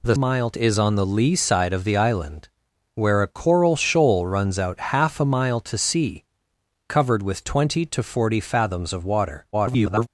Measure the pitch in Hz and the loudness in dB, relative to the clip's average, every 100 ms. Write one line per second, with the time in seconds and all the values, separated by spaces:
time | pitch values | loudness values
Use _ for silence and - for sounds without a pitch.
0 | 120 120 127 131 120 - 117 107 104 104 | 2 2 2 0 -2 0 0 2 2 2
1 | 95 104 127 180 - 92 90 92 98 101 | 2 2 2 0 0 2 2 0 0 2
2 | 113 104 76 78 - _ _ _ _ - | 2 0 -6 -12 -18 _ _ _ _ -2
3 | 107 101 101 - 165 175 175 160 - 165 | 2 2 0 -2 2 4 4 2 0 4
4 | 147 95 87 98 98 92 92 90 - 139 | 4 4 0 0 0 -2 -4 -6 -4 0
5 | 156 - 139 131 127 120 - 110 - 165 | 0 0 0 0 0 -4 -4 -4 -2 -2
6 | 131 - _ _ _ _ _ _ _ 151 | -2 -6 _ _ _ _ _ _ _ -2
7 | 131 110 98 95 - 143 147 165 165 - | 2 0 -2 -6 -4 -2 0 -2 -4 -4
8 | 120 123 113 110 - 120 107 90 87 92 | -4 -2 0 0 -2 -2 0 -4 -6 -6
9 | 90 107 98 - _ 107 101 123 101 104 | -2 -2 -2 -6 _ -2 0 0 0 0
10 | 120 | -2